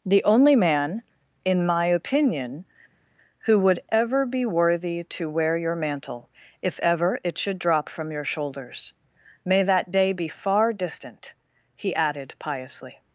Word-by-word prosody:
"The 195 Hz, +1 st, +4 dB
only 265 Hz, +7 st, +7 dB
man, 170 Hz, -, +2 dB, 0.4 s
in 180 Hz, -1 st, +2 dB
my 170 Hz, 0 st, +2 dB
opinion, 175 Hz, -, 0 dB, 0.8 s
who 220 Hz, -2 st, +4 dB
would 190 Hz, -2 st, +3 dB
ever 235 Hz, +5 st, +2 dB
be 255 Hz, -1 st, -2 dB
worthy 170 Hz, -1 st, +1 dB
to 170 Hz, -1 st, -6 dB
wear 160 Hz, +1 st, 0 dB
your 165 Hz, 0 st, -2 dB
mantle, 145 Hz, -6 st, -5 dB, 0.3 s
if -, -, -3 dB
ever 170 Hz, +1 st, +1 dB
it 175 Hz, -1 st, -3 dB
should 195 Hz, -2 st, -2 dB
drop 165 Hz, -4 st, +1 dB
from 155 Hz, -1 st, -7 dB
your 150 Hz, -1 st, -5 dB
shoulders. 140 Hz, -3 st, -6 dB, 0.5 s
May 190 Hz, +1 st, +4 dB
that 185 Hz, -1 st, +1 dB
day 190 Hz, 0 st, +3 dB
be 170 Hz, -3 st, -4 dB
far 210 Hz, +7 st, +1 dB
distant!" 180 Hz, -5 st, -7 dB, 0.4 s
he 195 Hz, -4 st, -4 dB
added 145 Hz, -4 st, -2 dB
piously. 135 Hz, -4 st, -6 dB
175 Hz, 145 wpm, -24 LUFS, 155-195 Hz, 0.8 s, only